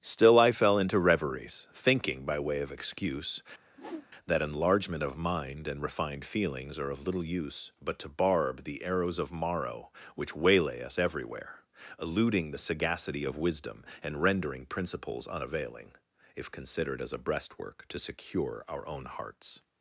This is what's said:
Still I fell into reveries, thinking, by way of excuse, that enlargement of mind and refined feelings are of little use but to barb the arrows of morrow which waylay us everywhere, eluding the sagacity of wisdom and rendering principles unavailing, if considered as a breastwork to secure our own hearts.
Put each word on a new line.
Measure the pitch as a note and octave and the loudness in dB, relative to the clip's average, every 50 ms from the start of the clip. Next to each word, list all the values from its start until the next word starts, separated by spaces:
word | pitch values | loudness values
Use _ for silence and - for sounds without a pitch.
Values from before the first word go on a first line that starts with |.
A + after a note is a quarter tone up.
| - | -2
Still | - - - A2+ A2+ A#2 A#2 | -2 4 10 10 12 12 12
I | A#2 A#2+ | 10 8
fell | A2+ - A#2 G2+ G2+ G2+ | 6 6 6 6 6 6
into | F#2+ F#2 - | 4 4 4
reveries, | G2 F2 F2+ E2+ D2+ D#2 C#2 C2 B1 - A1+ - - - _ - | 6 8 6 6 6 4 -4 -4 -6 -8 -10 -10 -12 -12 _ -20
thinking, | - - B2+ C3+ B2+ - D2 C2 C2+ C#2 | 0 2 2 2 4 0 -4 -6 -4 -4
by | D2 D2+ D2 | -2 -2 -2
way | C#2+ D2 D2 D2 | 0 0 0 -2
of | D2 C2+ | -2 -4
excuse, | C#2 - - - - - G2 E2 C2+ D2 D#2 - - - _ - - - _ _ _ - - - - - - _ - - _ | -6 -8 -8 -8 -6 -4 -4 -4 -4 -4 -6 -8 -8 -10 _ -16 -20 -20 _ _ _ -16 -12 -12 -12 -12 -12 _ -20 -18 _
that | - E2+ D#2 | 0 0 0
enlargement | D2+ D2 D2 D2 E2 F2+ G2 G#2+ G2 F#2+ E2+ D2+ D2+ | 0 -2 -2 0 2 4 4 4 2 -2 -4 -4 -4
of | C#2 C2+ | -4 -4
mind | D#2+ E2 E2+ F2+ E2 C#2+ C2+ C#2 D2+ D2+ | -4 -2 -2 -2 -2 -4 -6 -10 -8 -6
and | D2 C#2+ C#2+ D2 | -6 -6 -4 -6
refined | D2 - - E2 D2+ C#2+ C#2 - | -6 -2 -4 -4 -4 -4 -8 -10
feelings | - - G#2+ G2 E2 C2+ C2 C2+ C#2+ C#2+ D2+ | -6 -2 -2 0 0 -2 -6 -8 -10 -8 -6
are | C#2 C#2 | -6 -6
of | C#2 C#2 C#2+ | -6 -4 -4
little | F#2 F#2 F#2 E2+ | -4 -2 -2 -2
use | D#2+ F2 F2+ D2+ C#2 - - - - _ _ | -2 -2 -4 -4 -6 -8 -12 -14 -14 _ _
but | - - D#2+ - | -6 -6 -6 -6
to | - D2+ | -10 -12
barb | D2 - F#2 F#2+ F#2 E2+ D2 C2 C2 C2 C2+ | 0 2 4 4 4 4 2 0 -2 -6 -10
the | D2+ C#2+ - - | -10 -10 -6 -4
arrows | F2+ F#2 F#2 F2 F2+ E2+ F2 | -2 0 0 0 0 -2 -2
of | D#2 - | -4 -4
morrow | F2 E2 E2 E2+ F2 E2 C2 A#1+ A#1 A1+ - - _ - - - - | -4 -4 -2 -2 -2 -2 -2 -4 -6 -10 -14 -16 _ -20 -20 -14 -8
which | - D2 - - | -8 -8 -6 -4
waylay | D2 D#2+ F#2 G2 F#2 D#2+ C2+ B1 B1 | 4 6 8 8 8 6 4 -2 -6
us | B1 B1+ - | -8 -4 0
everywhere, | - F2+ E2+ D2 D2+ A#1+ A1+ A#1 G#1+ - - - - _ _ _ - - - - - | 0 0 2 0 -2 -6 -6 -10 -10 -12 -14 -16 -18 _ _ _ -20 -18 -18 -10 -6
eluding | - E2 E2 G2+ A2+ A#2 G#2+ F#2 D#2+ D2+ | -4 0 2 4 4 4 4 2 0 -2
the | C#2+ D2 - | -4 -4 -2
sagacity | - E2 D#2 D#2+ E2 E2 - - - C#2+ C#2+ C#2+ | -2 0 0 0 0 0 -2 -4 -4 -4 -2 -2
of | C2+ C2+ | -4 -2
wisdom | D2 D#2+ F2 D#2 - - A1+ G#1 A1+ B1+ - - - | 0 0 0 0 0 -6 -8 -12 -12 -18 -20 -16 -10
and | - D2+ D2+ D2 D#2+ | -8 -6 -2 2 2
rendering | F#2+ G2 F#2+ E2 D2 C2 C2 B1+ | 2 2 2 0 -4 -6 -8 -10
principles | _ - F#2+ F#2 - - - - - A#1 A#1+ B1 | _ -4 -4 -4 -4 -6 -6 -6 -6 -6 -6 -6
unavailing, | - F#2 D#2+ C2 B1+ D2 D#2 C#2 A#1 A#1+ A#1 A1 - - _ _ _ _ _ _ _ _ | -6 -6 -6 -6 -2 -2 -2 -4 -4 -8 -14 -18 -20 -20 _ _ _ _ _ _ _ _
if | - - - | -12 -12 -10
considered | - - C#2 - - E2+ D#2+ C#2 C2+ B1+ B1+ | -12 -10 -8 -6 -4 -2 -2 -2 -4 -6 -6
as | B1+ C2+ | -6 -6
a | B1 | -6
breastwork | B1 D2 D2+ C#2+ - - - - G1+ G1+ - - - _ | -2 -2 -2 -2 -4 -6 -10 -10 -12 -12 -12 -18 -16 _
to | - D2 | -6 -6
secure | - - - - - - - F#2 D2 B1 A1+ A1 - | -4 -6 -6 -10 -14 -4 -2 -2 -2 -2 -4 -8 -10
our | - D#2 C#2 - | -8 -8 -8 -6
own | - D2+ C#2 B1+ | -8 -8 -8 -8
hearts. | - - - A1 G#1 - _ - - - - _ _ _ _ | -10 -10 -10 -10 -10 -12 _ -8 -8 -8 -8 _ _ _ _